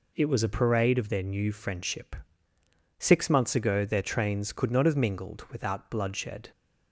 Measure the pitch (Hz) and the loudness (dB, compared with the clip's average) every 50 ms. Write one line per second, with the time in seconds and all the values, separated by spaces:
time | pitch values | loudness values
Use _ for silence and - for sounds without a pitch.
0 | _ _ _ - 151 156 147 110 110 104 - - 127 117 117 117 117 123 127 123 | _ _ _ -2 0 2 2 2 2 0 2 2 2 4 4 4 4 4 4 2
1 | 110 104 107 98 92 95 95 101 104 104 104 - - 101 95 87 90 - - - | 0 -2 -2 -4 -2 -2 -2 0 0 -2 -2 -4 -6 -8 -6 -6 -6 -6 -8 -8
2 | - _ - - - _ _ _ _ _ _ _ _ _ _ _ _ _ _ _ | -10 _ -12 -12 -12 _ _ _ _ _ _ _ _ _ _ _ _ _ _ _
3 | - - 175 - - - 156 135 120 - - 127 110 113 98 101 104 101 110 101 | 4 4 4 4 6 2 2 2 2 2 -2 0 0 2 2 2 0 0 0 -2
4 | 95 - - 120 107 104 101 101 101 - - - - 110 120 127 143 165 147 143 | 0 0 -2 0 0 0 0 -2 -4 -6 -2 -4 -2 0 2 2 2 4 2 2
5 | 123 104 98 92 95 - - - - - 131 117 - 101 98 98 - _ - 107 | 0 0 0 -4 -8 -10 -12 -14 -14 -14 -12 -6 -4 -4 -4 -4 -6 _ -4 -2
6 | 98 98 98 - - 117 - 104 - - _ _ _ _ _ _ _ _ | -2 -2 -4 -6 -8 -8 -10 -12 -14 -16 _ _ _ _ _ _ _ _